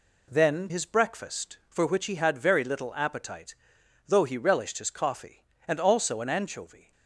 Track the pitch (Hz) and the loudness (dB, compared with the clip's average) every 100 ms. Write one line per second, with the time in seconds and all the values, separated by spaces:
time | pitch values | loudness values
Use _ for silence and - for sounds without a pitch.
0 | _ _ _ 131 156 156 185 175 - 220 | _ _ _ 4 4 4 -6 -6 0 2
1 | 226 - 95 - - - _ - 160 185 | 2 -2 -10 -10 -10 -16 _ -2 0 0
2 | - 175 160 139 147 180 127 135 127 101 | -2 0 0 2 2 2 0 -4 -6 -4
3 | 147 127 - 87 82 - _ _ _ _ | -4 -4 -12 -14 -14 -20 _ _ _ _
4 | - 202 139 127 151 165 101 - 107 - | 2 4 4 0 2 2 0 -8 -8 -2
5 | 147 127 - - _ _ - 160 180 226 | -2 -2 -12 -20 _ _ -6 2 4 4
6 | - 110 123 170 202 - 90 - _ _ | 2 -4 -2 -2 -4 -8 -14 -18 _ _